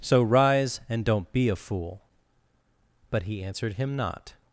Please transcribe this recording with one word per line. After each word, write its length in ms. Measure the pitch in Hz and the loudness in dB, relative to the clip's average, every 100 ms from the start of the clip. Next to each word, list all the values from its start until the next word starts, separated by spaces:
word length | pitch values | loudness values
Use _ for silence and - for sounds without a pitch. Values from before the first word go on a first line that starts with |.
So 200 | - 131 | 4 2
rise 580 | 113 127 139 139 135 - - | 6 4 6 2 0 -6 -6
and 160 | 113 | -2
don't 260 | 110 107 90 | 2 0 0
be 160 | 127 123 | 0 0
a 80 | |
fool." 460 | 92 - 98 85 95 _ _ _ _ _ _ _ _ _ _ _ | -2 -4 -6 -6 -12 _ _ _ _ _ _ _ _ _ _ _
But 120 | 113 | -4
he 220 | 92 107 | -4 -6
answered 300 | 95 95 113 | -8 -6 -6
him 240 | 95 135 139 | -4 -4 -2
not 380 | 101 - - - _ | -4 -6 -16 -20 _